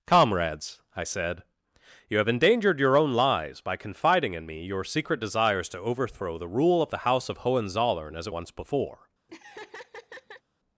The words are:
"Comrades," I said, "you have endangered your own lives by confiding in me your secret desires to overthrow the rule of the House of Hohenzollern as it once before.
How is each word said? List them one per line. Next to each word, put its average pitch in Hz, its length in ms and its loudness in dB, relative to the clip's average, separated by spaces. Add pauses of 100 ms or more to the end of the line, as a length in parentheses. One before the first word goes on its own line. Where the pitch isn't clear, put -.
"Comrades," 90 720 4 (140)
I 90 80 -4
said, 87 400 -4 (640)
"you 107 80 0
have 104 100 4
endangered 175 520 4
your 135 180 6
own 147 160 4
lives 113 480 2
by 92 140 -4
confiding 135 580 0
in 80 140 -8
me 80 180 -10
your 95 180 -4
secret - 360 -4
desires 107 500 0
to 92 100 -12
overthrow 104 600 -4
the 85 100 -8
rule 160 320 2
of 147 80 -2
the - 160 -6
House 127 240 2
of 107 80 -6
Hohenzollern 104 800 0
as 82 100 -8
it - 80 -8
once 85 220 -8
before. - 580 -6 (1700)